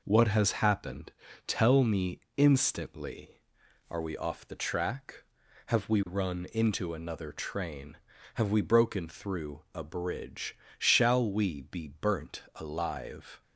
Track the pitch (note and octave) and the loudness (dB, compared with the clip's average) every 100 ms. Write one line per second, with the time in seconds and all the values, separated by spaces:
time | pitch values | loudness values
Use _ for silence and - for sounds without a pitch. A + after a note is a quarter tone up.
0 | - G#2+ A#2 G#2 G2+ - G#2+ G2+ - C2 | 4 4 6 4 2 2 2 2 -4 -10
1 | D#2 _ - - - - A#2 C3+ A#2+ G2+ | -14 _ -20 -16 -8 2 4 6 4 2
2 | F#2 F2 _ - D3 C3+ - - D#2 E2 | 0 -4 _ 4 6 6 2 -4 -10 -8
3 | D2 - - _ _ _ _ _ _ E2 | -8 -8 -16 _ _ _ _ _ _ -4
4 | D#2+ D#2 E2 - - - - F2 F2 C3+ | -4 -4 -4 -6 -12 -8 -4 -2 -2 -4
5 | - - _ _ _ - - A#2 - G#2+ | -10 -18 _ _ _ -20 0 0 2 0
6 | F#2+ F#2+ F#2 F2+ F2 A2+ A2+ G2 F2+ D#2+ | 2 -2 -2 -4 -4 0 0 0 -4 -4
7 | E2 D#2+ D2+ - - G2+ F2 C#2+ C#2+ - | -6 -6 -8 -8 -6 -4 -4 -6 -12 -16
8 | _ - - - G#2 G#2+ E2 A#2 A2+ G2 | _ -20 -10 -2 2 2 6 4 4 -2
9 | E2 - G2+ F#2 D2+ D2 _ - D#2 F2+ | -6 -8 -6 -4 -6 -10 _ -10 -6 -4
10 | F2 D#2 - - - - - - - - | -4 -4 -8 -10 -12 -12 -20 -2 2 4
11 | A#2+ B2+ A2+ G2 G2+ D2 C#2+ F2 D2+ D2+ | 4 4 2 2 0 -2 -8 -8 -8 -2
12 | G#2 F2 D2 - - - D#2 D#2+ E2 C#2+ | 0 0 -4 -14 -16 -12 -6 -4 -4 -4
13 | A1+ - - - _ | -8 -12 -16 -20 _